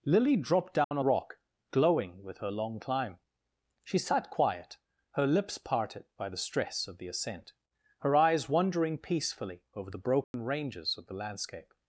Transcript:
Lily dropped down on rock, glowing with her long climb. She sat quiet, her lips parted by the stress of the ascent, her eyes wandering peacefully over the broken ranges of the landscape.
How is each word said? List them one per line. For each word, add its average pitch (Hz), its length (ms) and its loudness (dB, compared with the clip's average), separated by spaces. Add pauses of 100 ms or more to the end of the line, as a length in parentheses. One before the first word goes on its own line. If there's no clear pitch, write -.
Lily 240 320 6
dropped 170 380 2
down 143 240 2
on 139 80 0
rock, 127 340 2 (360)
glowing 127 520 2
with 95 160 -12
her 101 120 -4
long 107 280 -4
climb. 127 400 -6 (640)
She - 160 -2
sat - 320 0
quiet, 92 480 -2 (320)
her 139 160 0
lips 151 320 0
parted - 460 -4 (120)
by 98 140 -6
the 92 80 -8
stress - 480 -4
of 87 100 -16
the 92 100 -10
ascent, 90 460 -8 (460)
her 143 160 2
eyes 156 340 4
wandering 165 480 2
peacefully 107 640 -4 (140)
over 95 160 -8
the 95 80 -10
broken 127 420 0
ranges 123 560 -4
of - 80 -16
the - 80 -12
landscape. 98 640 -10 (140)